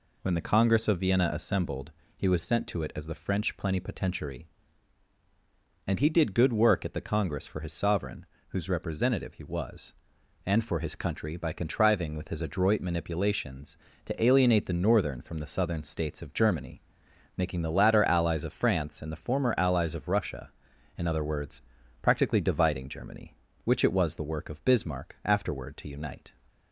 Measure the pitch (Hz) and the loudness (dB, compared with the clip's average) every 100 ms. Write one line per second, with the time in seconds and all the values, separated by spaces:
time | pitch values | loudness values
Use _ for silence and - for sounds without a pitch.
0 | _ _ 95 85 - 107 117 113 - 90 | _ _ -2 -2 2 4 6 4 4 2
1 | 92 92 87 - - 98 80 67 69 - | 2 2 2 0 -2 0 0 -4 -8 -16
2 | _ _ 95 90 - 120 - 85 78 - | _ _ 2 2 2 0 0 -4 -4 -6
3 | 80 80 - 101 - - 98 95 - - | -8 -8 -2 0 -2 -4 -2 -2 -4 -2
4 | 92 - 73 65 - _ _ _ _ _ | -2 -2 -6 -8 -14 _ _ _ _ _
5 | _ _ _ _ _ _ _ _ - 98 | _ _ _ _ _ _ _ _ -4 2
6 | 147 160 127 95 131 110 117 92 80 87 | 2 4 2 4 2 4 4 4 0 -6
7 | - 107 95 71 - - 80 - 101 101 | -2 0 0 -4 -6 -8 -4 -2 2 0
8 | 67 - - _ _ 95 85 87 82 78 | -2 -12 -16 _ _ -6 -2 -2 -2 -2
9 | 123 98 64 - 71 82 62 - - _ | 0 -2 -6 -12 -8 -6 -6 -10 -14 _
10 | _ _ _ _ - 104 110 85 80 - | _ _ _ _ 0 0 2 -2 -2 -2
11 | 87 78 78 85 82 - 82 - 107 98 | -4 -4 -8 -4 -6 -4 -6 2 2 4
12 | 80 78 - 78 78 - 92 107 90 87 | -2 -4 -6 -4 -4 2 2 2 0 -4
13 | - 82 104 101 73 65 73 - - _ | -2 -2 0 -2 -6 -10 -12 -14 -20 _
14 | - - 113 135 127 110 - 87 101 117 | -8 0 4 6 6 4 2 0 4 4
15 | 76 64 - 80 76 - 85 82 - - | 2 -6 -6 -6 -2 0 0 -2 -4 -2
16 | 78 - 71 - 110 85 65 - _ _ | -2 -4 -8 2 2 2 -4 -14 _ _
17 | _ _ _ - 90 90 80 87 107 110 | _ _ _ -4 -2 0 0 4 4 4
18 | - 87 85 80 78 - 120 90 73 - | 4 2 2 0 -4 -2 0 0 -2 -6
19 | 78 78 - 135 131 - 92 90 82 80 | -6 -8 -4 -2 0 0 2 2 0 -4
20 | 78 101 - - - _ _ _ _ - | -2 -2 -2 -12 -14 _ _ _ _ -4
21 | 85 80 76 73 71 - - - - - | -2 0 0 -2 -4 -8 -12 -20 -20 -2
22 | - 123 131 107 90 80 80 67 67 69 | 0 2 2 2 2 2 2 2 -8 -10
23 | 60 50 - _ _ _ - 123 - 90 | -12 -12 -14 _ _ _ 0 2 4 2
24 | 85 - 76 78 - 78 - 123 - 65 | 0 -2 -4 -4 -6 -4 2 2 0 -8
25 | - - - 104 - 67 65 - 73 71 | -10 -8 0 0 0 -4 -8 -10 -10 -8
26 | 76 - - _ _ _ _ | -8 -10 -18 _ _ _ _